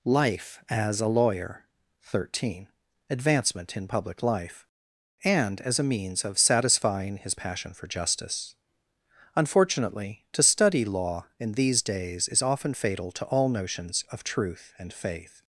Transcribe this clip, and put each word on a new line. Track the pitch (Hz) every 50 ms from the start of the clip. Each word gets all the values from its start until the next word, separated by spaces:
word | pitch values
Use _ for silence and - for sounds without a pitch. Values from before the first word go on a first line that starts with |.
| _
LIFE | 123 127 143 147 123 95 87 - - - - _
AS | - 107 110 107 107 104 104
A | 113
LAWYER. | 110 110 120 120 117 98 90 87 87 - - _ _ _ _ _ _ _ _
Thirteen | _ - - 101 - - - - - 117 85 87 98 _ _ _ _ _ _ _ _ _
advancement | 139 123 131 156 156 135 120 - - 90 87 - -
in | 107 95
public | 92 - 107 95 101 87 -
life, | - 120 113 95 87 85 - - _ _ _ _ _ _ _ _ _ _ _ _ -
and | 185 202 170 120 98 98 95
as | - 131 120 -
a | 143
means | 135 127 104 95 92 92 - -
of | 104 98 -
satisfying | - - 127 117 123 123 - - - 110 98 98 95 98 101 95
his | - 95
passion | - - - 95 90 - - -
for | 87 - - 85
justice. | - 90 85 - - - - - - - - - - _ _ _ _ _ _ _ _ _ _ _ _ - - _ _
Unfortunately, | 156 156 - - 196 190 185 - 147 120 101 101 104 101 101 104 _ _ _
to | - -
study | - - - - 214 202 180 139 113
law | 104 98 92 90 87 87 87 - _ _ _
in | 120 110
these | 101 131 135 131 127 117
days | - - 101 95 90 87 87 87 - -
is | 117 113
often | 131 131 139 - - 151
fatal | 131 - - 107 95 - 92 90
to | - - -
all | - 135 135 135 131
notions | 123 104 92 90 - - 87 85 - - - _
of | - - -
truth | - - - 107 90 82 - - - _ -
and | 92 -
faith. | - - - 98 85 82 87 - - - _ _ _